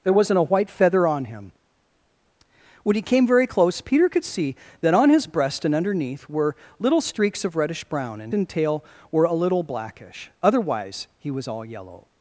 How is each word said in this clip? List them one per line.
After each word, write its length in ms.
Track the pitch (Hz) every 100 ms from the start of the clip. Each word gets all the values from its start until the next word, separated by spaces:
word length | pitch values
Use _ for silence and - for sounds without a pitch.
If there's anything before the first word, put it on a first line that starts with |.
There 100 | 190
wasn't 260 | 190 202 190
a 40 |
white 260 | 160 196 -
feather 360 | - 185 185
on 200 | 170 147
him. 260 | 120 113 95 _ _ _ _ _ _ _ _ _ _ _ _ _
When 120 | 214
he 80 | 208
came 240 | - 254 247
very 180 | 247
close 340 | 254 - 175 -
Peter 280 | - 277 349
could 160 | 359
see 300 | - - 143 131 - -
that 140 | 165
on 160 | 180 285
his 160 | 302 -
breast 380 | 165 135 -
and 100 | 160
underneath 520 | 151 190 190 131 139 -
were 280 | 151 151 - - _
little 220 | 233 330
streaks 440 | - - 208 -
of 100 | 190
reddish 280 | 165 151 165
brown 360 | - 147 123 107
and 140 | 110
and 160 | 208 185
tail 360 | 170 156 151 - - -
were 120 | 160
a 80 | 165
little 300 | 165 180 180
blackish. 680 | 151 120 110 - 92 - - _
Otherwise 640 | 185 247 175 113 98 - - _
he 120 | 147
was 160 | 135 131
all 180 | 113
yellow. 440 | 113 110 95 87 _ _